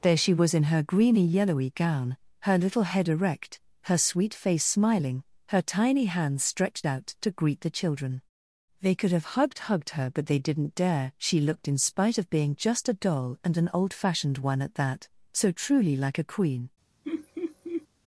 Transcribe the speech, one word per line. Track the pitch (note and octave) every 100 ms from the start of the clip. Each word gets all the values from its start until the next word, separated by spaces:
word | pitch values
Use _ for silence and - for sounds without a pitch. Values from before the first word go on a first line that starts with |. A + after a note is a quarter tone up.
There | F#3 E3
she | -
was | E3+ E3+
in | D#3+
her | D3 D#3+
greeny | D3 F#3 A#3 A3
yellowy | E3+ F#3 G3+ C#3+ C3
gown, | - E3+ D3 B2 C3 - -
her | G3+ F#3
little | F#3 A#3+
head | F3+ F#3+ E3
erect, | D#3+ F#3+ - - - _ _
her | - F3
sweet | - F3 G#3+
face | - G3 E3
smiling, | - G3+ G#3+ G#3+ C#3 B2+ - - -
her | F#3+
tiny | - F3+ A#3+ C4+
hands | A3 F3 D3+ C3+
stretched | - - F#3 -
out | D#3+ C3 - -
to | G#3+
greet | - D#3 C3+
the | E3
children. | - F3 C#3+ C3+ C3 _ _ _ _ _ _
They | F#3+
could | F3+ G3
have | F3 -
hugged | B3 C#4 -
hugged | - F#3+ -
her, | D3+ C3
but | D3+ C#3+
they | C#3+
didn't | C#3 D3+ D3 -
dare, | F3+ D#3 C3 _
she | - D#3+
looked, | D3 D3+ -
in | C#3
spite | - - G#3 A3+
of | F3
being | D#3+ D3
just | C#3+ A3 A#3 -
a |
doll | G3+ G3 C#3+ B2+ C#3
and | F3+ E3+
an | E3+
old | F3 F#3+
fashioned | - G3 E3 D3 C3+
one | C3+ C3+
at | C#3
that, | - C#3 C3+ - - -
so | - G3+
truly | E3+ - C#4 F#3 C3+
like | C#3 -
a |
Queen. | D3+ - E3+ B2+ B2 _ _ _ - D#4+ - - E4 - E4+ E4+ - _ _